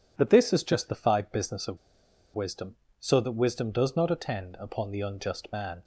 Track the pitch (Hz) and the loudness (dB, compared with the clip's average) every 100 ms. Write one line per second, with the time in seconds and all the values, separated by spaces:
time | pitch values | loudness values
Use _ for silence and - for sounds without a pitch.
0 | _ - 143 247 247 175 - 120 - - | _ -2 6 6 6 0 2 -2 -2 -2
1 | 117 107 104 110 - 95 - 95 _ _ | 2 2 0 -4 -4 -6 -8 -10 _ _
2 | _ _ _ 104 98 - 98 - _ _ | _ _ _ -6 -6 -6 -12 -12 _ _
3 | - 135 120 113 123 - 113 107 135 165 | 2 2 2 0 0 0 -2 0 0 0
4 | 170 170 - 107 92 90 101 - 101 101 | 0 -2 -4 -8 -8 -14 -10 -6 -4 -4
5 | 101 98 98 - - 104 98 87 | -4 -4 -6 -6 -8 -8 -8 -10